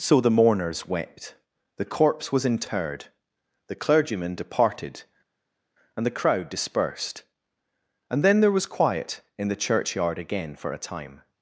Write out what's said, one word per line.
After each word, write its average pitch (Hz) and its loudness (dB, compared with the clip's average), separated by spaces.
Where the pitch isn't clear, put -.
So 147 6
the 120 4
mourners 104 2
wept; - -6
the 101 -2
corpse - 0
was 127 0
interred; 98 -4
the 196 -6
clergyman 107 0
departed, 90 -2
and 113 -2
the 120 0
crowd 98 0
dispersed; - -4
and 139 2
then 202 6
there 208 6
was 190 0
quiet - -2
in 101 -2
the 101 0
churchyard 90 -2
again 82 -6
for 76 -8
a 71 -6
time. 69 -12